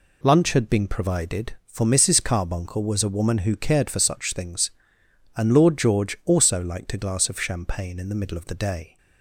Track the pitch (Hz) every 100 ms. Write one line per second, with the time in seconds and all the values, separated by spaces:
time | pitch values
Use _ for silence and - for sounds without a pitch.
0 | _ _ 131 160 170 131 107 113 101 -
1 | 95 90 82 95 117 - _ - 113 139
2 | - 160 - 113 87 87 85 107 104 101
3 | 107 98 110 113 95 104 - 151 123 -
4 | - - - - 87 85 - _ _ _
5 | _ _ _ - 110 131 165 147 120 101
6 | 101 - - 175 - 92 87 87 - 95
7 | 98 92 - - - 90 85 - 92 87
8 | 95 104 95 85 - 87 104 87 78 _
9 | _ _